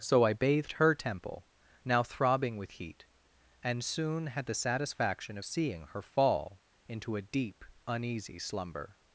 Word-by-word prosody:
So 120 +3 +7
I 110 -2 +6
bathed 140 +6 +2
her 160 0 +7
temple, 120 - -7 0.4
now 120 -1 +5
throbbing 130 -1 +2
with 100 -2 -9
heat, 85 -3 -12 0.6
and 120 -1 -1
soon 160 +2 -1
had 140 -1 -5
the 115 - -3
satisfaction 120 -3 -1
of 100 - -8
seeing 125 - -3
her 100 - -6
fall 100 -8 +2 0.3
into 110 -1 -6
a 100 - -4
deep 105 0 -4 0.2
uneasy 120 -6 -4
slumber. 90 -1 -6
120 Hz, 150 wpm, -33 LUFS, 105-135 Hz, 0.6 s, So